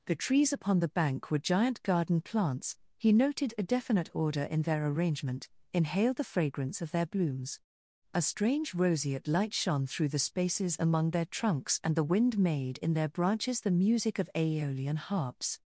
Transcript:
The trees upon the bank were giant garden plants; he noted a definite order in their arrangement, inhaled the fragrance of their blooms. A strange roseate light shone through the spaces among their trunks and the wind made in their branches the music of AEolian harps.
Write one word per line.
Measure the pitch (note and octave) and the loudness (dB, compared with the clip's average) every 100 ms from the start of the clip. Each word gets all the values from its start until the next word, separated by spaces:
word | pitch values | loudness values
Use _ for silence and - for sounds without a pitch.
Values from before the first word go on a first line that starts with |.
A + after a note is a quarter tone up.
The | - | -4
trees | D#3+ - C4+ D4 | -4 2 2 4
upon | - G3 F#3 | 0 2 2
the | D#3+ | 2
bank | - D3+ C3 - | 2 0 -2 -2
were | D3+ | -2
giant | - F3+ B3 A#3+ | 2 2 2 -2
garden | - F3 E3+ E3+ | 0 0 2 0
plants; | - A3 E3+ B2+ - - - _ | 0 -2 0 -2 -8 -12 -20 _
he | A3 | 4
noted | G#3+ C#4 C#4 C4 | 6 4 0 -4
a | - | -4
definite | F3+ B3 - G3+ E3 | -2 -2 2 0 0
order | E3 D#3 D3 | -2 0 0
in | C#3+ D#3 | -2 0
their | D#3 D#3 D3+ | 0 0 0
arrangement, | D3 F3 D3 C3 B2+ - - _ | 0 0 -2 -4 -6 -10 -20 _
inhaled | F3+ D3+ F3 A#3 | -2 0 2 0
the | B3+ | 0
fragrance | - F#3+ D3+ - C3+ - | -2 0 0 -2 -6 -6
of | E3 | -4
their | E3+ | -2
blooms. | E3+ G3 E3 C3 B2+ - _ _ _ _ _ | -2 0 0 -2 -8 -12 _ _ _ _ _
A | F3 | -4
strange | D#3+ - G#3 D4 D#4 | -4 0 0 0 -2
roseate | F3 F3+ D#3+ C#3 C3+ - | 0 2 2 -2 -4 0
light | E3 G#3+ | 0 0
shone | - - C#3+ | -2 0 0
through | C3+ - D3 | -2 -2 0
the | C#3+ | 0
spaces | - - F3+ - F#3 E3+ | -2 -2 -2 -2 -2 0
among | E3 D#3+ D#3+ | 2 2 2
their | E3+ E3 | 0 -4
trunks | - A3+ C#3+ - - | -2 0 0 -2 -4
and | E3+ | 0
the | D#3 D3+ | 0 2
wind | F#3+ B3 G#3+ | 2 2 4
made | F3+ D3 B2+ C3 | 2 2 -2 -2
in | E3 | 0
their | D#3+ D#3 | 0 0
branches | - F3 G#3+ - A#3+ | 0 0 0 -2 -2
the | G3 | 0
music | F3 G3 A#3 A3+ - | 2 4 2 0 -2
of | F3 | -4
AEolian | E3 D#3+ D#3 D3 C3+ C#3 D3+ | 0 0 0 -2 -2 -2 -4
harps. | - G3+ C3 - - - _ | -2 -2 -2 -6 -10 -10 _